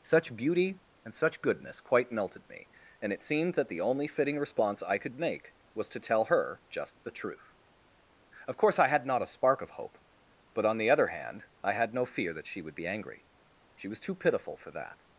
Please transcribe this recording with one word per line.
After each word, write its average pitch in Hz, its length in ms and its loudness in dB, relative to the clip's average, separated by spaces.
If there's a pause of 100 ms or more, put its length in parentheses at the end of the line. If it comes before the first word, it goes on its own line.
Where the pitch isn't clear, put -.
Such 160 320 2
beauty 175 440 0 (260)
and 113 80 -12
such - 280 0
goodness 107 380 -2
quite 123 320 2
melted 104 380 -4
me, - 200 -18 (320)
and 104 120 -2
it 92 100 -4
seemed 156 320 0
that 110 140 0
the 82 140 -4
only 135 260 0
fitting 143 300 0
response 110 440 0
I 98 160 0
could 120 220 -8
make 139 340 -4 (200)
was 107 160 -4
to 120 100 -10
tell 110 260 2
her 90 440 2
just - 340 -8
the - 80 -10
truth. - 420 -10 (920)
Of 131 80 -6
course 202 240 4
I 139 80 8
had 135 180 2
not 135 160 2
a 92 60 -2
spark 131 340 2
of 85 100 -10
hope, - 260 -12 (560)
but 107 120 0
on 110 120 2
the 110 120 2
other 139 180 6
hand 80 400 -10 (140)
I 101 120 0
had 110 200 0
no 127 120 0
fear 90 280 -4
that 78 120 -10
she - 160 -10
would 78 120 -10
be 82 140 -8
angry. 90 380 -8 (500)
She - 120 -12
was 107 120 -8
too 190 160 -6
pitiful 127 400 0
for - 160 -18
that. - 300 -12 (160)